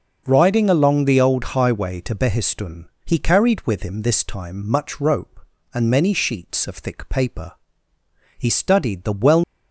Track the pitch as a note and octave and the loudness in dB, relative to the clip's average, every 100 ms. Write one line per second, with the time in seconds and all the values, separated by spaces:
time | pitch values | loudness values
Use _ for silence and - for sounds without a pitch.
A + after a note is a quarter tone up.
0 | _ _ - C3+ F3+ G#3+ G#3 E3+ C#3+ D3 | _ _ 0 4 4 4 2 4 4 4
1 | C#3 C3 C3 C3 - C3+ B2 G#2+ F#2 F#2 | 4 4 4 2 -2 0 0 0 -4 -6
2 | - G#2 B2+ G#2+ - - F#2 E2+ E2 _ | -6 -2 0 0 -4 -6 -8 -10 -16 _
3 | - D#3+ - F#3 A#3+ G#3+ - G#2 G#2+ G2+ | -2 0 4 4 4 0 -2 -2 -4 -2
4 | A2+ A2+ - G2+ F2 G2 G2+ C3+ - - | -2 -2 -4 -6 -8 -8 -2 -2 -4 -4
5 | C#3+ A#2+ - - - _ _ B2 A#2 B2+ | -2 -2 -4 -20 -20 _ _ -2 2 2
6 | F#3 G3+ - G2+ - - - - - - | 0 -2 -4 -6 -8 -8 -8 -8 -12 -12
7 | - C3+ B2+ - E2 - _ _ _ _ | -4 -2 -2 -4 -12 -16 _ _ _ _
8 | _ _ _ _ A#2+ - - G3 C#3 F#2 | _ _ _ _ -4 -2 0 0 0 -4
9 | G#2+ G2+ B2 E3 E3+ _ _ | -6 0 4 4 0 _ _